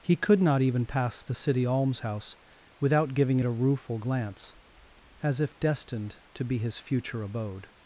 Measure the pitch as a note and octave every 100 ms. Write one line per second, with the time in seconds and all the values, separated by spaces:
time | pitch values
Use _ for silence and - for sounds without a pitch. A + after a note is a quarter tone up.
0 | - F3 - G#3 F3 C3+ C3 B2 A#2+ C#3
1 | A#2+ - - B2 - B2+ B2 C3 C3+ B2
2 | A2+ G#2+ - - - - - - C#3+ D3+
3 | D#3 C3+ C3 C3 B2 A#2 C3 C#3 - A2+
4 | A2+ C3 G#2+ F#2+ - - - - - -
5 | - - D3+ C3 D3 - D#3 D3 - A2+
6 | G#2 - - - B2 B2 A#2 - - C3
7 | - A#2 G2+ A2+ G#2+ F#2+ - -